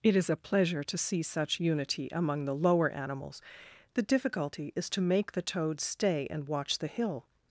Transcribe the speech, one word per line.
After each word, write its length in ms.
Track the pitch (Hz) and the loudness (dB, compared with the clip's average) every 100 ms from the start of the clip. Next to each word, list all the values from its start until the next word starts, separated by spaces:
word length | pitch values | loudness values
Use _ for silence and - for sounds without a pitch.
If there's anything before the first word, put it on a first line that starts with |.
It 120 | 220 | 6
is 160 | 190 175 | 6 2
a 60 | 156 | -2
pleasure 460 | - 202 175 160 | 2 2 2 0
to 140 | 143 190 | -4 -4
see 240 | - 180 | -2 -2
such 380 | 160 165 151 - | -2 -2 -2 0
unity 500 | 170 151 139 - 135 | 2 2 0 -4 -4
among 340 | 170 160 147 | 0 0 0
the 100 | 139 | -2
lower 340 | 139 175 175 160 | 2 4 4 4
animals. 500 | - 135 139 143 - - - - - _ | 0 -6 -6 -10 -14 -18 -20 -20 -20 _
The 80 | - | -4
difficulty 720 | 208 269 254 - 147 - 147 | 2 2 2 -2 -4 -4 -6
is 140 | - - | -6 -4
to 100 | - | 0
make 320 | 180 185 208 | 2 2 2
the 100 | - | -4
toad 360 | - 185 160 151 | -4 -2 -2 -2
stay 480 | - - 208 156 139 | -6 0 0 2 -2
and 160 | 156 143 | -4 -4
watch 320 | 147 143 - | -4 -2 -4
the 80 | 156 | -2
hill. 400 | - 233 139 _ _ _ | -2 -2 -4 _ _ _